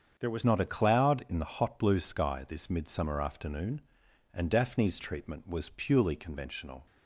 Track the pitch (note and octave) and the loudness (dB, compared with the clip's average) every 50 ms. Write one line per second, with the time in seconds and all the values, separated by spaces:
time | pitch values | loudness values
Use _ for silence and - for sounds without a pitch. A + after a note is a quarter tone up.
0 | _ _ _ _ - A#2+ A2+ A2+ - A#2+ A2 F#2+ F#2 - - - A2 G#2+ A2+ B2 | _ _ _ _ -4 -4 -2 2 4 4 4 4 2 -2 0 2 4 6 6 6
1 | C3+ C#3+ D3 B2+ - - F#2 E2 D#2 - - - A#2 A2+ - _ A2+ G#2 G2 F#2 | 6 4 2 0 -2 -4 -2 -2 -2 -4 -2 -2 -2 -2 -2 _ 2 4 4 4
2 | - - - - E2 C#2+ C#2 C2+ C2+ - - C#2+ - - F2+ E2+ D2+ - - - | 2 -4 -2 -2 0 0 -2 -6 -8 -10 -8 -10 -4 -2 -2 -4 -2 -2 -2 -2
3 | E2+ D2+ D2 D2 D2 C#2+ - - - D#2 D2 D2+ E2+ G#2+ C#3+ D3+ _ _ _ _ | -2 -2 -2 -2 -2 -4 -6 -8 -8 -6 -4 -4 -4 -4 -4 -6 _ _ _ _
4 | _ _ _ _ _ _ - - E2+ D#2+ G#2+ A#2 B2+ - - - A2 F#2+ E2+ - | _ _ _ _ _ _ -6 -4 -2 2 2 2 2 2 0 0 0 2 0 -2
5 | - - - C#2+ - - D2+ - - E2+ F2 D#2+ - - - - - - C#3 C3 | -6 -6 -8 -8 -8 -10 -12 -12 -8 -6 -6 -4 -4 -6 -10 -10 0 4 4 4
6 | G#2+ E2+ D2 - - E2+ D2 C#2+ C#2 B1 - - - C#2 C2 C2 B1+ _ _ _ | 4 4 0 -4 -6 -10 -8 -8 -8 -8 -10 -12 -12 -12 -14 -16 -18 _ _ _
7 | _ | _